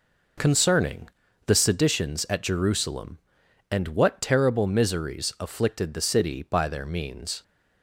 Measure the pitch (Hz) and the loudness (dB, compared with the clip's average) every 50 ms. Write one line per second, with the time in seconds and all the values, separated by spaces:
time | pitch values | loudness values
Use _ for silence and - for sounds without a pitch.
0 | _ _ _ _ _ _ _ - - 147 143 - - 180 185 160 92 69 57 50 | _ _ _ _ _ _ _ 0 2 2 4 4 4 4 4 2 2 0 -4 -10
1 | - - _ _ _ _ _ _ _ - 104 - - - 95 87 151 151 - - | -16 -20 _ _ _ _ _ _ _ 2 4 4 4 2 2 2 2 2 2 0
2 | 92 71 78 82 - - 101 90 - - 92 87 90 101 104 - - - 71 64 | -4 -4 -4 -6 -4 -4 -4 -4 -2 -2 -2 0 2 0 0 0 -4 -6 -6 -8
3 | 53 - 85 - _ _ _ _ _ _ _ _ _ _ 101 101 90 78 78 92 | -10 -12 -16 -20 _ _ _ _ _ _ _ _ _ _ -2 -2 -2 -2 2 2
4 | 143 196 - _ - - 135 131 135 131 117 117 104 95 98 113 117 92 90 85 | 2 2 2 _ -2 0 2 4 4 2 2 2 0 2 4 2 2 2 0 -4
5 | 80 69 64 65 - - - _ - - - - 117 107 - - 98 80 76 82 | -4 -6 -8 -6 -8 -8 -6 _ -12 -12 -2 0 0 0 0 -2 -6 -4 -4 -4
6 | - - - 117 92 82 65 67 - _ - 87 78 76 76 69 69 76 82 87 | -4 2 2 2 2 2 -4 -6 -6 _ 0 0 0 0 -4 -6 -6 -6 -6 -6
7 | 76 67 64 - - - - - _ _ _ _ _ _ _ _ | -6 -6 -10 -12 -10 -10 -10 -10 _ _ _ _ _ _ _ _